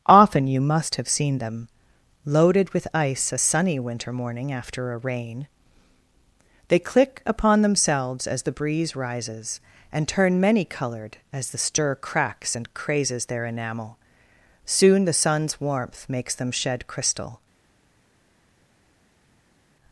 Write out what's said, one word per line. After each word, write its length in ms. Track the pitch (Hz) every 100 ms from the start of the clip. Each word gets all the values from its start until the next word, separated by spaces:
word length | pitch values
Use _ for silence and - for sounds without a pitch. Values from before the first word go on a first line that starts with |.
| -
Often 400 | 196 208 151 135
you 140 | 135
must 340 | 143 156 -
have 120 | - 120
seen 300 | - 147 135
them 300 | 113 113 113 _ _ _ _ _
Loaded 480 | 147 151 170 190 185
with 140 | 180 -
ice 380 | 160 143 135 -
a 60 | 127
sunny 440 | - 156 185 139
winter 320 | 120 117 -
morning 380 | 123 120 120 139
After 420 | 131 - - 123
a 40 | 117
rain. 500 | 131 123 117 117 147 _ _ _ _ _ _ _ _ _ _ _ _
They 100 | 175
click 420 | - 247 269 - -
upon 360 | 214 214 214
themselves 640 | 208 202 - 143 127 127 -
As 180 | 131
the 80 | -
breeze 440 | 131 151 156 160 135
rises, 640 | 123 123 110 110 110 - _ - _
and 160 | 151 151
turn 320 | - 190 180
many 240 | 190 226
colored 540 | 160 - 123 117 107 - _
As 160 | 139 123
the 80 | 123
stir 380 | - - 147 131
cracks 600 | - 160 127 - -
and 180 | 120 117
crazes 520 | - - 147 127 120 -
their 180 | 123
enamel. 540 | 117 117 113 113 110 113 _ _ _ _ _ _ -
Soon 380 | - 196 190
the 100 | 185
sun's 460 | 151 160 151 156 -
warmth 460 | 143 135 120 - -
makes 260 | 127 - -
them 160 | 127
shed 340 | - 139 123 -
crystal 540 | - - - - 117 _ _ _ _ _ _ _ _ _ _ _ _ _ _ _ _ _ _ _ _ _ _ _ _ _